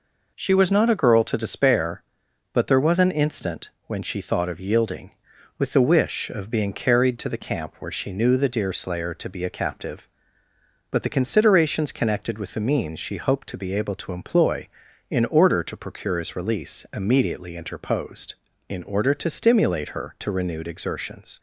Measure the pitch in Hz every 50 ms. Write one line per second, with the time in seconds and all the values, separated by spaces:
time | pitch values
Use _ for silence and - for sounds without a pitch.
0 | _ _ _ _ _ _ _ - - - 190 190 190 175 196 208 220 233 220 175
1 | - 123 113 113 113 - - 110 117 - - - - 135 123 92 80 85 90 -
2 | _ _ _ _ _ _ _ _ _ _ _ 127 113 - 139 131 139 160 170 175
3 | 185 185 - 151 147 151 - - - 90 82 - - - _ _ _ _ 113 101
4 | 104 - - 104 - - 110 90 87 90 85 85 92 98 107 113 117 98 87 73
5 | - 95 _ _ _ _ _ _ - _ _ _ 143 - - 135 123 135 175 160
6 | 95 - - - - - - 110 95 110 113 110 104 98 - - - 131 120 123
7 | 127 131 123 - - 127 127 - - - 110 85 80 78 _ _ 80 85 - -
8 | - 104 92 98 113 123 127 131 139 131 123 113 101 95 92 - - 90 87 85
9 | 85 87 82 - - 95 95 92 87 90 - - 90 76 - _ - 80 76 76
10 | - _ _ _ _ _ _ _ _ _ _ _ _ _ _ _ _ _ - 120
11 | - 123 - 139 127 - - 214 214 220 196 175 160 151 - - 156 - - -
12 | - 110 107 101 _ - 104 110 101 - - 110 104 120 147 135 92 78 80 80
13 | - - 104 87 - - 139 - - - - 95 95 92 95 104 107 - 95 -
14 | - - 90 90 - - - 175 165 110 76 71 78 _ _ - - _ _ _
15 | _ _ - 131 117 - - 156 180 175 117 87 82 - - - - 98 - -
16 | - 101 90 85 82 - - 92 87 104 117 90 73 - - - - - - 107
17 | 95 101 123 135 113 90 78 - 87 87 85 85 82 - 87 78 - - 117 95
18 | 73 - - - - - - _ _ _ _ _ _ _ 98 90 - - 98 101
19 | 107 131 143 - - 170 - - - 226 247 220 151 101 87 78 73 - - 76
20 | 67 - - _ - 110 95 92 92 90 82 80 80 85 80 - - 95 82 78
21 | - - - 98 - - - -